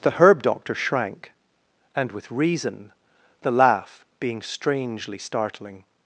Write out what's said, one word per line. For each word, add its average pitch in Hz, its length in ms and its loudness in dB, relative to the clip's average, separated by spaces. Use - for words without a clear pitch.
The 147 100 0
herb 180 300 8
doctor - 320 -2
shrank, 101 580 -6
and 127 160 -4
with 101 200 -12
reason, 120 600 -4
the 139 80 0
laugh 120 560 2
being 117 220 -6
strangely 117 800 -6
startling. 101 640 -8